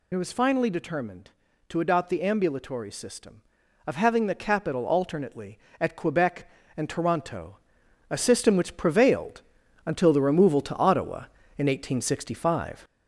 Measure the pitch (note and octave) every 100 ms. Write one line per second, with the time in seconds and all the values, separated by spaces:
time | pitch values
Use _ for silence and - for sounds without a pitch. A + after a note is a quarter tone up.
0 | _ F#3 F3 - C4 C4 A#3+ E3+ - D#3+
1 | A2+ F#2 - _ _ _ _ E3 E3 F3+
2 | F3 F3+ F#3 G#3+ F3+ C3+ - B2+ G#2 -
3 | - - - - _ _ _ _ - C#3+
4 | A#3 A3+ G#3 F3 - G#3 G3 B2+ A#2 E3+
5 | F3+ D#3 C3 A#2+ G2+ A2 _ - E3 -
6 | E3 D3+ F3+ - - _ _ - D#3 -
7 | E3+ E3+ - G#2 E2 G2 _ _ _ _
8 | _ D3 - A#3+ - F#3+ - - F3 E3
9 | C4 A2 D#2 - _ _ _ _ - D3+
10 | E3+ C#3+ C#3 D#3 G3 C#3+ C#3 - E3+ D3+
11 | E2+ F2+ - _ _ - C#3+ C3+ - B2+
12 | - C3+ - A2+ E3 D#3 D#2+ - - _